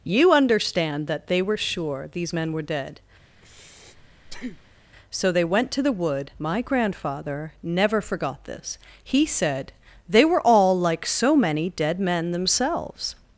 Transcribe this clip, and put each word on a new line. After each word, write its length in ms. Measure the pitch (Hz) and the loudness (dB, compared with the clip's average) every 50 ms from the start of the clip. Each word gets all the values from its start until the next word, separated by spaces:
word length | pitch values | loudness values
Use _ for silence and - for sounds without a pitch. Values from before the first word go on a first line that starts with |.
| _ | _
"You 280 | - 175 240 330 370 | 0 2 4 6 6
understand 720 | 330 285 269 240 226 208 - - - 185 165 156 147 147 151 | 6 6 4 4 2 0 0 -2 -2 -2 -2 -2 -4 -6 -4
that 200 | 147 156 151 - | -4 -6 -6 -4
they 160 | - 180 180 185 | -2 -2 0 0
were 140 | 196 214 | -2 -4
sure 500 | 208 - - - 185 165 151 139 131 147 | -4 -4 -6 -4 -4 -4 -6 -6 -8 -10
these 260 | 156 - 175 175 156 | -10 -8 -6 -6 -4
men 220 | - 165 160 160 156 | -4 -4 -4 -4 -4
were 80 | 160 | -6
dead. 400 | 156 - 160 143 135 151 143 - _ _ - - - _ _ - - - - - - - - - - - - - - - - - _ - - - 320 233 175 - - - - - _ _ - - - _ | -6 -4 -6 -6 -6 -8 -14 -18 _ _ -20 -20 -20 _ _ -20 -20 -20 -20 -20 -20 -20 -20 -20 -20 -20 -20 -20 -20 -20 -20 -20 _ -16 -14 -10 -10 -12 -12 -14 -20 -20 -20 -20 _ _ -20 -20 -20 _
So 220 | - - - 190 | -8 0 0 2
they 120 | 170 180 170 | 2 2 2
went 280 | 165 185 214 262 262 | 2 2 0 0 0
to 100 | - 269 | -2 -2
the 100 | 262 285 | 0 0
wood, 380 | 240 180 175 160 139 139 143 - - - | 0 0 -2 -2 -2 -4 -6 -10 -10 -8
my 240 | 151 156 175 220 | -4 -4 -2 -4
grandfather 920 | 247 - 277 254 226 202 180 - - 151 139 147 156 156 139 147 156 156 - - | -2 -2 0 0 0 0 -2 -4 -6 -6 -6 -6 -8 -8 -8 -8 -8 -10 -14 -10
never 380 | - 165 170 180 202 214 220 214 | -6 -2 0 2 2 2 2 -2
forgot 440 | 196 - 196 165 165 139 123 - - | -2 -4 -6 -4 -4 -6 -6 -8 -12
this. 340 | - - - - - - - - - - - | -12 -12 -12 -10 -14 -14 -14 -18 -20 -20 -20
He 240 | _ - - 269 311 | _ 0 2 2 2
said 460 | 302 - - 185 151 139 135 - - - _ - - - - _ - | 2 0 -2 -2 -2 -2 -4 -8 -10 -16 _ -20 -20 -20 -20 _ 4
they 160 | 170 220 294 | 6 6 6
were 160 | 320 359 330 | 6 4 4
all 380 | - 233 233 208 190 185 185 180 | 6 6 6 8 6 6 4 2
like 260 | 175 170 165 165 - | 2 0 0 -2 -4
so 320 | - - - 233 262 311 | -6 -4 0 2 4 4
many 340 | 294 220 160 147 156 160 185 | 4 4 4 0 0 -2 -4
dead 280 | - - 151 151 175 185 | -2 -2 0 0 0 0
men 320 | 202 180 175 170 165 175 | 0 0 0 0 -2 -2
themselves. 880 | 175 175 185 185 - - 247 294 349 - - - - - - - - _ _ _ _ | -2 -2 -2 -2 0 0 0 -2 -2 -4 -6 -8 -10 -10 -10 -10 -10 _ _ _ _